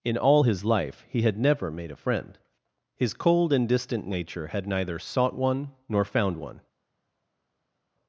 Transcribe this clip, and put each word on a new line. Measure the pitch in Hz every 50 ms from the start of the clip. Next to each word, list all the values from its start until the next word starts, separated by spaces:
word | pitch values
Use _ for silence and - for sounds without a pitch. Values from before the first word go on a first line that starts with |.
| _
In | 120 113
all | - - 135 147 151
his | 139 123 104 87 95
life, | 110 113 98 80 69 - - - _
he | - 120 110
had | 113 95
never | 104 120 143 147 - - 82
made | 78 85 85 80
a | -
friend. | - _ 127 120 95 - - - _ _ _ _ _ _ _ _ _ _ _ _
His | _ 131 110 -
cold | _ - 170 170 175 175 160
and | 143 127 120
distant | 110 123 123 - - 127 107 -
nature | 92 98 90 85 - - 87 78
had | 76 - 101 95
neither | 101 98 95 95 87 85
sought | 82 - - - 131 123 127 -
one, | - 131 131 131 135 147 139 - _ _
nor | - 107 101 101
found | - - 120 104 98 87
one. | 80 76 64 55 - _ _ _ _ _ _ _ _ _ _ _ _ _ _ _ _ _ _ _ _ _ _ _ _ _ _ _ _ _